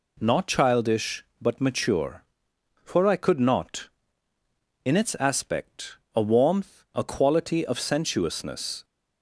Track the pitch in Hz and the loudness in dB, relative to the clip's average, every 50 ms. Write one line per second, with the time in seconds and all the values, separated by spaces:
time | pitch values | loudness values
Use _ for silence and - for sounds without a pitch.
0 | _ _ _ - 110 113 123 170 185 - - - 143 127 123 120 110 117 110 110 | _ _ _ -2 0 2 2 2 0 0 2 2 4 4 4 2 2 2 0 0
1 | - - - - - _ _ _ - 120 - - 135 135 131 - - - 101 82 | -2 -6 -10 -12 -14 _ _ _ -4 -4 -2 0 -2 -2 -2 -2 0 0 2 0
2 | 71 65 - - _ _ _ _ _ _ _ _ _ _ _ _ _ - - 175 | 0 -4 -8 -16 _ _ _ _ _ _ _ _ _ _ _ _ _ 0 0 2
3 | 185 208 190 - - - 180 135 123 131 127 92 78 - - - - _ _ _ | 4 4 0 2 2 0 2 2 2 2 2 0 -2 -6 -14 -16 -16 _ _ _
4 | _ _ _ _ _ _ _ _ _ _ _ _ _ _ _ _ _ 127 147 196 | _ _ _ _ _ _ _ _ _ _ _ _ _ _ _ _ _ 0 0 2
5 | 220 - - - 135 139 135 - - _ 82 71 - _ _ - - - - _ | 0 -2 -4 -2 -2 0 0 -2 -4 _ -4 -6 -6 _ _ -16 -16 -16 -16 _
6 | _ _ _ 113 107 104 113 120 131 156 185 202 190 - - _ _ _ _ 127 | _ _ _ -2 2 4 4 4 4 4 2 -2 -4 -8 -18 _ _ _ _ -8
7 | 110 - - - 139 139 151 165 - - 165 165 156 - - - - - 151 151 | -8 -8 -2 0 2 2 2 0 -2 -2 -4 -4 -2 -2 -4 -4 -2 -2 -2 -2
8 | 160 - - 110 87 78 - - - 73 62 - - - - - _ _ _ _ | -2 -2 -2 -2 -2 -2 -4 -6 -10 -10 -10 -8 -10 -10 -10 -12 _ _ _ _
9 | _ _ _ _ | _ _ _ _